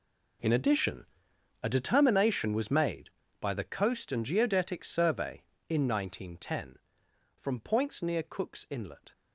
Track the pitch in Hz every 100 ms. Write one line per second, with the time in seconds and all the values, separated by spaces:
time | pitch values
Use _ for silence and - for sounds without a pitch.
0 | _ _ _ _ 110 120 269 143 - 65
1 | - _ _ _ _ _ 113 127 - 254
2 | 285 196 220 - 110 107 107 151 139 71
3 | - _ _ _ 101 98 - - 214 247
4 | - 120 113 190 233 190 175 185 - -
5 | 170 107 69 65 _ _ _ 160 131 107
6 | 95 - 92 85 - 147 69 65 _ _
7 | _ _ _ _ - 123 - 226 277 -
8 | 170 170 156 - 143 - - - 92 71
9 | - _ _